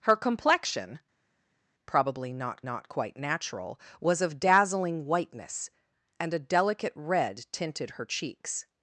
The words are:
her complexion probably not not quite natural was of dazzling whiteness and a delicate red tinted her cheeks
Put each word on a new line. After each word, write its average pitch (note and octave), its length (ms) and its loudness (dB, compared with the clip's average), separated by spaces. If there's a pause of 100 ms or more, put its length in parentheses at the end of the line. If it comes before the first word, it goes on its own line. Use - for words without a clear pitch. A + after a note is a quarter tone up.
her A3 100 6
complexion A3 840 0 (880)
probably C3 480 0
not B2+ 280 -6
not B2 280 -8
quite A2+ 280 -4
natural B2+ 640 -6 (200)
was E3+ 220 2
of D#3 160 -2
dazzling F#3 680 4
whiteness - 640 -4 (520)
and E3 120 -2
a E3+ 60 -2
delicate F#3 560 2
red D3+ 560 -2
tinted D#3 400 -6
her A#2 160 -8
cheeks - 600 -8 (160)